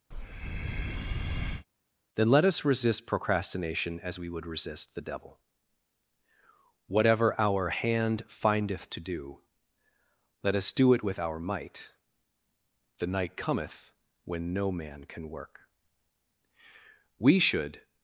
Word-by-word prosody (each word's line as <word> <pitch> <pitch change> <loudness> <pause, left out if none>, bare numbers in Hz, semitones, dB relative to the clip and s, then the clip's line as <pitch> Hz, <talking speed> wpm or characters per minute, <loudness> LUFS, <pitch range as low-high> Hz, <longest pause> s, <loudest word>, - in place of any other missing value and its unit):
Then 110 0 +3
let 145 +7 +7
us 190 -6 +4
resist 120 -5 +3
procrastination 85 -3 -2
as 90 +1 -5
we 85 -1 -8
would 85 -1 -8
resist 80 -2 0
the - - -8
devil. - - -11 1.5
Whatever 110 +2 +4
our 100 -4 +2
hand 115 +4 0
findeth 105 -3 -1
to - - -6
do, 80 -5 -8 1.0
let 100 0 +2
us 100 0 +3
do 130 -1 +6
it 125 -3 +3
with 95 -2 -3
our 80 -1 -4
might. 95 +2 -7 1.1
"The - - -2
night 90 -1 -3
cometh, - - -4 0.3
when 85 0 -5
no 100 +1 -1
man 75 -5 -9
can 80 -2 -12
work." 80 - -13 1.6
We - - +7
should - - +2
95 Hz, 115 wpm, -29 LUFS, 85-110 Hz, 1.6 s, let